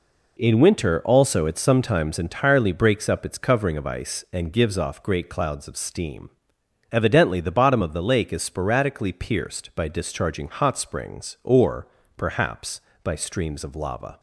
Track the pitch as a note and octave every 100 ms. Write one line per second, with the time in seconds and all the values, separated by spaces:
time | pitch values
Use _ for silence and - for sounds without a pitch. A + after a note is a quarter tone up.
0 | _ _ _ - A2+ A2+ F3 G#3+ G2 E2
1 | - C3 C#3 - D#2+ - - C3 - F2
2 | D#2 D#2 E2+ - C#3 C#3 G#2 D#2 A2+ G2+
3 | - F#2+ - - - B2 G2 D2+ C2+ B1
4 | - - - F2+ E2 G#2+ A#2 F#2+ C#2+ -
5 | - F2+ E2 - D#2+ D2 - - - -
6 | D#2+ A1+ - _ _ _ _ _ _ A#2
7 | A2 C#3+ D#3+ F2+ E2 F#2+ C3+ B2+ E2+ E2
8 | F#2+ C3 F#2 D#2+ - - F#2 B2 C#3+ -
9 | G2 - - G#2 - - - - D#2+ E2+
10 | - - F2 D2 C#2+ - C#3+ - - C2+
11 | G1+ G1+ - - - B2+ F#2 A#1 - _
12 | _ - E2+ - D2 A1+ - - _ _
13 | - D2+ - - D#2+ D2 D2 D2+ D2 A#1
14 | G1+ -